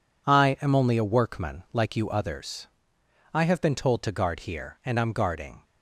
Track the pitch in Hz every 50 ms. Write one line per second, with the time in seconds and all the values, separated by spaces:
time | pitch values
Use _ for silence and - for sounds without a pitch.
0 | _ _ _ _ _ 143 143 139 139 139 135 - 147 143 139 135 127 120 120 113
1 | 110 101 104 123 117 - - - 92 76 69 90 - _ - 120 110 - - 117
2 | 110 - - 104 101 98 76 67 - - - - - _ _ _ _ _ _ _
3 | _ _ _ _ _ _ - 156 165 160 185 - - 160 135 - - 135 120 110
4 | - 113 92 - 98 87 82 - - - 85 76 65 67 - _ _ 131 120 117
5 | 117 113 101 123 107 90 82 76 73 67 60 - _ _ _ _